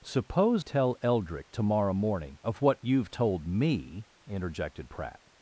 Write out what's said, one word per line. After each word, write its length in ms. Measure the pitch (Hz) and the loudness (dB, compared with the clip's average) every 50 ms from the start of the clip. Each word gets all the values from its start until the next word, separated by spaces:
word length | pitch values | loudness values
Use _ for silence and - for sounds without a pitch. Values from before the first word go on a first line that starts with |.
| - | -14
"Suppose 600 | - - 135 110 - - 180 196 226 247 202 | -2 -2 -2 -2 0 2 2 4 4 2 0
tell 400 | 156 - - 139 131 127 123 - | -2 -2 0 2 2 2 0 0
Eldrick 500 | - 120 123 117 95 80 82 69 - _ | 2 2 2 2 0 -2 -8 -10 -10 _
tomorrow 440 | - - 107 104 104 107 101 98 95 | -4 0 2 2 4 4 2 2 2
morning 440 | 98 104 107 104 90 76 69 71 - | 2 2 0 0 -2 -4 -8 -12 -6
of 180 | - 117 110 - | -6 -6 -2 2
what 160 | 139 139 131 - | 2 2 2 2
you've 260 | - 123 131 135 113 - | 0 2 2 2 2 -2
told 380 | - - 123 110 95 87 76 | -2 0 2 2 2 0 -2
me?" 600 | 85 90 104 135 165 143 87 65 - 78 98 107 _ _ _ _ | -2 0 2 2 2 2 0 -4 -8 -12 -12 -12 _ _ _ _
interjected 680 | - 104 95 90 87 76 - 80 76 - - 78 - | -8 -6 -4 -4 -4 -4 -6 -6 -6 -6 -12 -14 -12
Pratt. 320 | - - 73 60 - - _ - _ _ | -10 -10 -10 -10 -10 -16 _ -20 _ _